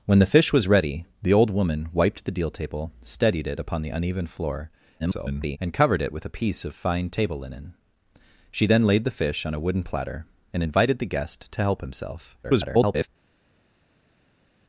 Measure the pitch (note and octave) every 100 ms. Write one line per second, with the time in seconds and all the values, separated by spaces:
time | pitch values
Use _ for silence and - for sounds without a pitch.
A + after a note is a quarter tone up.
0 | - G2 F#2 D3+ D#3+ C#3+ F#2 G2+ D2+ D2
1 | E2+ _ F2+ G2+ A#2 F#2 F2+ D2+ E2 E2+
2 | F#2 - - F2 D#2+ - D#2 D2+ D#2 -
3 | - - A2+ E2+ C#2+ C#2+ - E2 D#2 E2
4 | F2 F#2 F2 - D#2 C#2+ D2+ _ _ _
5 | E2 - - C#2 D2+ C#2 F2+ - C#3+ F2+
6 | C#2+ D#2 - - A2+ F2 D#2 - F#2 F2
7 | F2+ - G2+ D2 C2+ B1+ D#2 - _ _
8 | _ _ _ _ _ - G#2 A2+ G#2+ G#2
9 | A#2 - D2+ D2 D#2 D2+ E2+ F#2 F2 C#2+
10 | C2+ D2 - _ _ F2+ E2 E2 A#2+ C3
11 | A#2+ D2 C#2+ - - - G2+ F#2+ C2+ -
12 | - - - _ - B2+ - A#3 G#3 -
13 | - _ _ _ _ _ _ _ _ _
14 | _ _ _ _ _ _